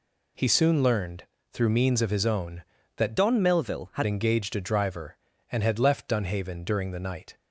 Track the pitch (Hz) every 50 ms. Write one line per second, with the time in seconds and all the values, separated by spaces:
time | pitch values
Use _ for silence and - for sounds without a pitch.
0 | _ _ _ _ _ _ _ - 135 120 - - 160 165 165 147 131 127 120 104
1 | 92 87 87 90 - _ _ _ _ _ - - 120 110 110 120 127 131 127 110
2 | 117 95 104 101 107 113 110 98 87 85 85 85 - _ _ _ _ _ _ -
3 | 113 113 113 185 196 226 254 226 185 180 180 175 127 - 85 65 76 - _ -
4 | 113 107 104 98 110 113 113 117 104 - - 104 92 - 110 104 101 98 90 90
5 | 78 73 - _ _ _ _ _ _ _ - 113 101 113 107 107 120 143 139 -
6 | - - 113 107 98 90 104 98 92 92 90 85 87 107 107 101 95 95 90 90
7 | 92 95 92 80 - - - _ _ _